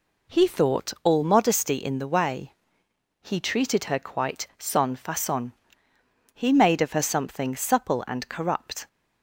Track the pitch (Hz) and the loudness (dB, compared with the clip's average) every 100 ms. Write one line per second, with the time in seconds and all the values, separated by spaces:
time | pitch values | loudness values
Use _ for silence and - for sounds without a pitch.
0 | _ _ _ 330 359 - 143 131 - - | _ _ _ 2 2 4 2 2 -4 -2
1 | 175 156 156 214 233 - - 135 - 135 | 2 2 6 4 4 0 -2 -4 -2 -4
2 | 139 175 156 131 139 _ _ _ _ _ | -2 0 0 -4 -12 _ _ _ _ _
3 | _ _ - 190 - 220 262 208 - 135 | _ _ -6 -4 -2 -2 0 -2 -2 -6
4 | - - 131 - - _ - - 135 254 | -4 -6 -6 -6 -14 _ -2 0 0 -2
5 | - 156 - 135 120 _ _ _ _ _ | -8 -6 -4 -4 -4 _ _ _ _ _
6 | _ _ _ _ 240 277 185 165 151 156 | _ _ _ _ 2 6 6 4 0 0
7 | 147 151 135 - 131 127 - 254 - 131 | 0 -2 -4 -6 -6 -4 0 0 0 -4
8 | - 127 - - 165 156 - - - _ | -2 -8 -8 -6 -4 -4 -6 -14 -14 _
9 | _ _ | _ _